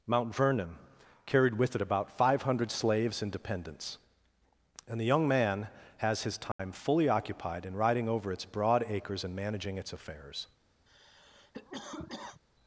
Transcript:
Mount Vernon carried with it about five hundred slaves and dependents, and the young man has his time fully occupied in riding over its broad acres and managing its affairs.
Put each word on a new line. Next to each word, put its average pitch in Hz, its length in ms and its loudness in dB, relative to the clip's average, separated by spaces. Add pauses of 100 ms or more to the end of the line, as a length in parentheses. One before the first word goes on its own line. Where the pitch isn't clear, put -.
Mount 117 280 0
Vernon 113 420 2 (480)
carried 131 320 6
with 127 180 2
it 107 60 0
about 101 300 0
five 131 320 4
hundred 120 280 0
slaves 110 500 0
and 104 100 -4
dependents, 90 680 -8 (880)
and 117 120 -6
the 113 60 0
young 147 220 4
man 107 400 2 (300)
has 110 260 0
his 104 140 -4
time - 340 -8
fully 151 360 2
occupied 95 580 -2
in 95 100 -8
riding 113 340 2
over 104 220 0
its 90 140 -6
broad 110 420 2
acres 101 360 -4
and 92 120 -6
managing 98 420 -4
its 92 160 -8
affairs. 76 540 -12 (2250)